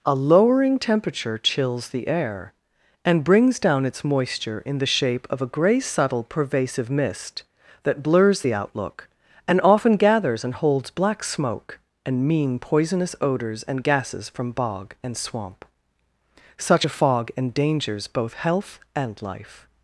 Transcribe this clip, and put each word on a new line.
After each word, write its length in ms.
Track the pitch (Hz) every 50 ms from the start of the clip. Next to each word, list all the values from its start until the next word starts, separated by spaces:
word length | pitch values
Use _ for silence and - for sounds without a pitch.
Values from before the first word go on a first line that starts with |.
| _
A 120 | 147 139
lowering 640 | 135 135 147 165 185 220 240 254 262 269 269 269 254
temperature 580 | - - 214 214 - 175 139 - - 117 110
chills 520 | 110 - - - 147 135 127 123 120 117 -
the 180 | - 127 110
air, 460 | - 151 175 151 113 104 95 87 90 _ _ _ _ _ _ _ _ _ _ _
and 180 | 175 175 165 135
brings 360 | 160 190 214 247 254 240 -
down 260 | - 185 147 135 135
its 180 | 131 - - -
moisture 580 | 147 143 135 127 - - - - 113 107 104
in 180 | - 131 143 139
the 80 | 135
shape 400 | 131 - - 143 127 120 127 - -
of 140 | 135 131 135
a 80 | 120
gray 280 | - 151 160 196 233 262
subtle 440 | 262 - - - 143 131 131 120 113
pervasive 640 | _ - 165 147 131 - 139 127 123 - - 120 117
mist, 540 | 139 143 139 101 90 - - - _ - _ _ _ _ _ _ - _
that 180 | _ 143 131 147
blurs 420 | 135 151 165 180 196 202 196 -
the 120 | - 127
outlook, 560 | 110 101 101 - _ 107 98 - _ - - _ _ _ _ _ _ - _ -
and 100 | 180 185
often 340 | - 180 208 208 - 240 220
gathers 480 | 185 202 208 220 226 185 143 113 110 -
and 80 | 127
holds 380 | 127 - 160 151 139 135 120 -
black 340 | _ - 185 208 214 - -
smoke, 540 | - - - 147 123 104 - _ - - _ _ _ _ _ _
and 240 | 131 131 123 131 147
mean 300 | 165 160 147 131 123 120
poisonous 580 | - - 160 151 160 160 190 180 180 175 - -
odors 400 | 131 143 131 117 117 110 110 110
and 200 | - - 131 127
gases 460 | 117 151 143 139 123 - - 95 110 -
from 240 | _ - 127 120
bog 420 | 117 - 123 113 101 95 98 - - _
and 140 | - 123 117
swamp. 480 | - - - - 117 101 92 101 _ - _ _ _ _ _ _ _ _ _ _ _ _ _ _ _ _ - _ -
Such 260 | - - 180 160
a 60 | - 151
fog 420 | - - 156 139 127 120 117 - -
endangers 720 | - 127 127 113 147 143 151 156 151 - - 104 101 101 -
both 260 | _ 127 113 117 -
health 460 | - - 170 170 190 202 - - - _ _ _
and 260 | 151 135 117 101 -
life. 460 | 107 98 92 98 107 - - - _ _ _ _